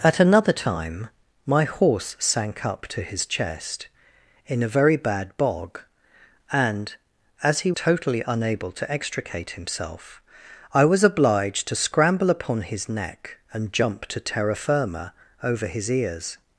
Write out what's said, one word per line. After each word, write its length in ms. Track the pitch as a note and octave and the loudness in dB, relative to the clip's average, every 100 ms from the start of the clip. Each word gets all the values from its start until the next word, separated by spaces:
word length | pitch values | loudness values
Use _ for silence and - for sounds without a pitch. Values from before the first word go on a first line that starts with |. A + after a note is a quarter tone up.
At 160 | D#3+ - | 4 6
another 320 | F3+ G#3 G#3 | 6 6 4
time 580 | - B2+ E2+ E2 E2 A2+ _ _ _ | 0 -2 -4 -6 -8 -12 _ _ _
my 180 | - C#3+ | 0 2
horse 520 | D#3 - F#3 G2+ - - | 2 4 4 4 -4 -6
sank 480 | - A#2+ G#2+ - | -2 -2 -2 -4
up 220 | A#2 F#2+ - | -6 -6 -8
to 160 | - | -10
his 240 | F#2+ F#2+ - | -8 -8 -6
chest 600 | - G2 D#2+ - - - _ _ _ _ _ - | -4 -4 -4 -10 -12 -14 _ _ _ _ _ -6
in 160 | B2 | -2
a 40 | A#2 | 0
very 300 | C3+ D3 D#3 | 4 4 4
bad 400 | A2+ G2 F#2 - | 0 -2 -6 -2
bog, 420 | C#3 E2+ E2+ - _ _ _ _ - _ _ | -2 -2 -10 -14 _ _ _ _ -20 _ _
and, 440 | C#3+ A#2+ G#2 G#2 - _ _ _ _ | 2 2 0 -6 -12 _ _ _ _
as 160 | D3 D3+ | 0 2
he 120 | F#3+ | -2
totally 520 | F3 - E3+ - A#2 - | 0 0 2 0 -2 0
unable 460 | A#2 A2+ G#2+ F#2 | 0 0 -2 -6
to 180 | - - | -8 -6
extricate 600 | C#3+ - - - F2 F2 | -6 -6 -8 -8 -10 -10
himself, 720 | - F2 - D#2+ E2 - - _ - - - - | -10 -10 -8 -8 -10 -18 -20 _ -20 -20 -20 0
I 140 | C#3 D3+ | 4 6
was 160 | F#3+ | 6
obliged 680 | G3+ G3+ C3 G2+ G2+ - - | 4 6 6 6 2 -4 -6
to 60 | |
scramble 560 | D3 - - D#3+ F#3 F#3 | -4 0 4 4 4 2
upon 320 | E3+ - A2+ | 0 -2 -4
his 260 | - G2+ - | -2 -6 -4
neck 480 | A2 F2 - - - _ | -4 -6 -10 -18 -18 _
and 200 | A2+ A2 | -6 -4
jump 340 | - A#2 G2+ - | 0 0 -2 -8
to 140 | - | -8
terra 340 | - A2+ G#2+ | -6 -2 -2
firma 580 | G#2 - D3 A#2 D#2+ F2+ _ _ _ | -2 0 0 0 -6 -10 _ _ _
over 240 | B2 A#2 G#2+ | -4 -2 -4
his 240 | G#2+ G2+ | -6 -2
ears. 480 | C3 G#2+ E2 - - _ | -2 -2 -6 -12 -14 _